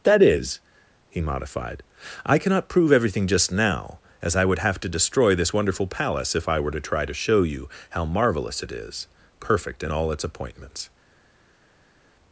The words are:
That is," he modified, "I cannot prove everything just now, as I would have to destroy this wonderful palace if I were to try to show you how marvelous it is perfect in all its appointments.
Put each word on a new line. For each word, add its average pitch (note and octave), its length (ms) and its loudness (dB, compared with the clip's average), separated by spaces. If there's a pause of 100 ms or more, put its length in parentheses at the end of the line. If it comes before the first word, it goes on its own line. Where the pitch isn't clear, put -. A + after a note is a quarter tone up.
That G3+ 200 6
is," D#2 380 2 (480)
he F2 120 -6
modified, C2+ 640 -6 (420)
"I D3 140 4
cannot F#3+ 300 0
prove E3 220 4
everything A2+ 360 4
just F#2 240 2
now, F2+ 480 -2 (200)
as F2 160 -4
I F#2 100 4
would F#2 120 2
have G2 220 -2
to G2 100 -8
destroy F#2+ 460 2
this F2 180 0
wonderful G2 360 -2
palace E2 460 -4
if D#2+ 140 -2
I D#2+ 100 0
were D2 140 -2
to D2+ 80 -6
try D2+ 240 -4
to D2+ 100 -8
show G#2+ 280 4
you C#2 260 -2 (220)
how E2+ 160 -4
marvelous D#2+ 560 -2
it - 100 -10
is - 360 -12 (320)
perfect - 440 -2
in D#2 80 -4
all D#2 220 -2
its D2 120 -6
appointments. - 680 -12 (1400)